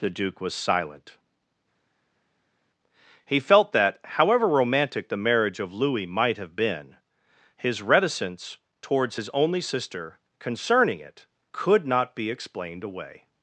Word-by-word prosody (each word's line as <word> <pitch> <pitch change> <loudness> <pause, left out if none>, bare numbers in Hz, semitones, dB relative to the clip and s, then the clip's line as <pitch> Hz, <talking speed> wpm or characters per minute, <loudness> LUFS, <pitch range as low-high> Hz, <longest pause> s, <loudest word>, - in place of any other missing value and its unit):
The - - -1
Duke 95 +1 -6
was - - -5
silent. 75 -5 -3 2.1
He 140 0 +1
felt 200 +9 +6
that, 100 - +3
however 230 +1 +3
romantic 135 0 +1
the 100 +2 -5
marriage 110 -5 +2
of 95 - -6
Louis 115 -3 -2
might 110 +4 0
have 90 -4 -13
been, 90 -12 -3 0.6
his 120 -5 -4
reticence 115 - +1 0.2
towards 130 -5 -1
his 110 -3 -7
only 155 +6 +1
sister, 125 - -7 0.2
concerning 230 - +1
it, - - -21 0.3
could 215 - +2
not 125 -1 0
be 110 -1 -4
explained 90 -6 -10
away. 95 -3 -13
115 Hz, 130 wpm, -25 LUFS, 95-140 Hz, 2.1 s, felt